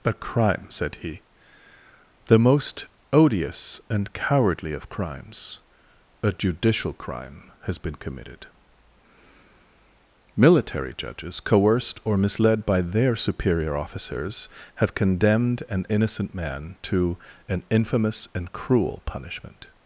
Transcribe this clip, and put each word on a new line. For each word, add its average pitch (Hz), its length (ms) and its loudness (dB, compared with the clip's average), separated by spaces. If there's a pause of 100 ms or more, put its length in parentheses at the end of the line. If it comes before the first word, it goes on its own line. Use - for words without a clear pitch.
"A 113 100 0
crime," - 580 -2
said - 260 -6
he, 82 260 -10 (1040)
"the 117 100 8
most 127 480 2 (260)
odious 117 760 2
and 101 240 -2
cowardly 98 580 0
of - 160 -8
crimes, 80 720 -10 (640)
a 104 80 2
judicial 92 640 0
crime, 65 580 -12 (100)
has - 160 -6
been 78 180 -8
committed. - 500 -12 (1900)
Military 113 580 4
judges, - 460 -10
coerced 107 640 2
or 107 120 2
misled 110 480 2
by 92 160 2
their 110 360 0
superior 82 600 0
officers, 73 720 -8 (280)
have - 180 0
condemned 107 760 2
an 92 200 -2
innocent 107 460 0
man 80 480 -6
to 90 340 0 (320)
an 90 220 -2
infamous 110 640 0
and 87 180 -6
cruel - 540 0
punishment. - 640 -12 (160)